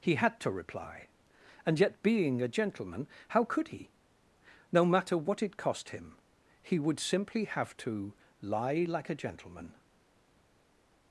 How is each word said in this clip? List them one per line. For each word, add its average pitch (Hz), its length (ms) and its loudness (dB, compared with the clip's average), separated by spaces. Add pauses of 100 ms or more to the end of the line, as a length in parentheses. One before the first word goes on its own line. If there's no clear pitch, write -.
He 170 140 4
had 220 240 2
to 123 120 0
reply 85 580 -10 (540)
and 160 160 2
yet - 240 2
being 165 400 4
a 123 60 0
gentleman, 117 580 -4 (240)
how 233 140 4
could 320 240 -2
he? - 240 -14 (800)
No 175 160 8
matter 180 320 4
what 165 240 -2
it 196 140 -2
cost - 340 -4
him, 85 300 -14 (420)
he - 160 0
would 151 220 2
simply 202 460 0
have - 320 -4
to 104 360 -6 (260)
"lie 123 460 -2
like 165 220 -4
a 170 60 -4
gentleman." 87 640 -10 (1300)